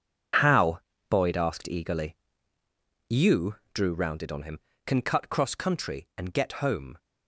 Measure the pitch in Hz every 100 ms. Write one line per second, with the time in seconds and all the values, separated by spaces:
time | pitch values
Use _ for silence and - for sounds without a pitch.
0 | _ _ _ - 147 127 85 82 _ _
1 | _ 104 90 85 82 - - 87 82 82
2 | 78 _ _ _ _ _ _ _ _ _
3 | _ 120 196 117 90 107 _ - 95 85
4 | 82 78 80 73 73 78 _ _ - 131
5 | - 160 - - 135 - 190 170 - 69
6 | - - 90 139 127 - 139 92 67 -
7 | _ _